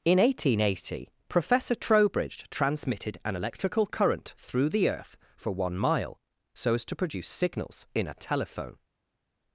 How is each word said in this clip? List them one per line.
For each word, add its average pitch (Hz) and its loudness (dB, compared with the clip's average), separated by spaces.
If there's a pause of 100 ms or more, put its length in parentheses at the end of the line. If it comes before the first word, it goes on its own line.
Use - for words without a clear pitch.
In 180 6
eighteen 185 4
eighty 92 -2 (180)
Professor 247 2
Trowbridge 208 0
transmitted 139 -2
an 104 -2
electrical 120 -2
current - -2
through 135 -2
the 185 2
earth - -6 (180)
for - -4
one 90 -2
mile 107 0 (380)
so - 0
as 117 0
to - -6
produce 156 -4
signals - -4 (100)
in 104 0
a 73 -8
telephone. 95 -6 (760)